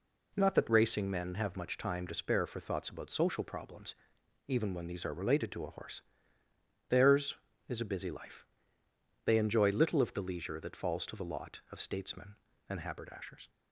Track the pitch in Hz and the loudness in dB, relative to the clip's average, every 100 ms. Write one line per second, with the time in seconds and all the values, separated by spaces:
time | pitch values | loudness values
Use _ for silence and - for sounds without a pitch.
0 | _ _ _ - 196 165 - 113 110 - | _ _ _ 2 4 4 6 6 6 2
1 | 98 92 90 92 104 95 85 - 104 87 | 0 -2 -2 -2 -2 -2 -6 -4 -2 -2
2 | 90 - - 110 87 92 - 80 - 90 | -2 -6 0 0 0 -6 -4 -4 -4 -8
3 | 76 - 175 - 98 85 - 101 - - | -6 0 0 0 -4 -8 -10 -12 -12 -14
4 | _ _ _ _ - 127 107 87 85 90 | _ _ _ _ -4 -2 0 -2 -4 -4
5 | 85 78 101 147 120 85 76 - - - | -4 -2 2 2 2 -4 -6 -8 -12 -12
6 | _ _ _ _ _ _ _ _ _ 127 | _ _ _ _ _ _ _ _ _ 6
7 | 135 139 143 - _ _ - 117 107 95 | 8 6 2 -8 _ _ -8 -4 -2 -2
8 | 90 73 - - - _ _ _ _ _ | -2 -6 -10 -18 -20 _ _ _ _ _
9 | _ _ - 113 107 110 101 101 127 160 | _ _ 2 4 4 4 4 6 4 4
10 | 120 - 92 87 80 80 87 - 90 87 | 2 0 -4 -4 -6 -6 -8 -4 -2 -2
11 | - 104 87 78 80 - _ - - 98 | -4 -6 -4 -4 -8 -16 _ -8 -4 -4
12 | - - 98 104 _ _ _ 92 85 76 | -6 -10 -14 -18 _ _ _ -6 -6 -8
13 | - - - - - _ _ | -10 -12 -14 -16 -20 _ _